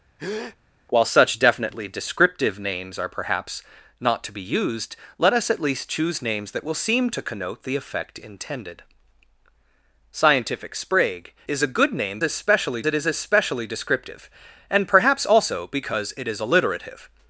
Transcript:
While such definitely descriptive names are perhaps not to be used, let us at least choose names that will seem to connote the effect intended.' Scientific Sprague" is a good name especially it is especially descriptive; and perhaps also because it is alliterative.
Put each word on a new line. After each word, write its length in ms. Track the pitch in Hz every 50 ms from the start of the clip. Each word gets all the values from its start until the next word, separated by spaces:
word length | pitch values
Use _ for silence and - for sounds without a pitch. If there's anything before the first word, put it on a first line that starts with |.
| _ _ _ _ 151 180 208 214 240 233 - _ _ _ _ _ _ _
While 160 | 123 117 113
such 320 | - - 151 131 - - 110
definitely 500 | 127 123 - - 117 - - 113 104 98
descriptive 720 | - 98 - - - - 175 180 - - 135 110 95 104
names 380 | 101 101 92 90 92 92 90 95
are 100 | 90 90
perhaps 540 | - - 90 - 98 90 92 - - - _ - - - - - _ _
not 240 | 123 123 113 - -
to 80 | -
be 100 | 101 104
used, 540 | 92 95 139 220 220 139 117 113 - - - - - - - -
let 160 | 156 190 240
us 160 | 240 - -
at 100 | - -
least 300 | 160 143 135 - - -
choose 320 | - - 156 170 160 -
names 300 | 127 113 107 104 104 101
that 120 | - 117 -
will 100 | 156 160
seem 360 | - - - 226 254 254 240
to 120 | - -
connote 420 | - - - 202 90 90 107 - -
the 120 | 131 135
effect 420 | 135 - - - 87 82 - _ -
intended.' 640 | - 113 101 92 - - 147 131 101 87 85 - - _ _ _ _ _ _ _ _ _ _ _ _ _ _ _ _ _ _ _ _ _ _ _ _ _
Scientific 640 | - - - 151 143 131 110 - 127 - - 85 -
Sprague" 580 | - - _ 190 185 147 107 92 87 85 - _ _ _ -
is 140 | 147 131
a 60 | 143 131
good 260 | 123 - 269 294 247
name 260 | 143 107 95 98 107 160
especially 580 | 151 - - - - 208 202 - 147 123 117 110
it 80 | 156 151
is 140 | 151 143
especially 580 | 165 147 - - - 214 208 - - - 113 113
descriptive; 640 | 107 113 - - - - - - - - - - - _ - - - - - - _
and 180 | 185 202 196
perhaps 380 | - - 185 196 262 277 - -
also 400 | - 208 220 - - 104 87 87
because 480 | - - 139 131 - 113 107 104 - -
it 120 | 135 127
is 120 | 117 107 104
alliterative. 680 | 110 117 160 180 139 - - 82 - - - - - - _ _ _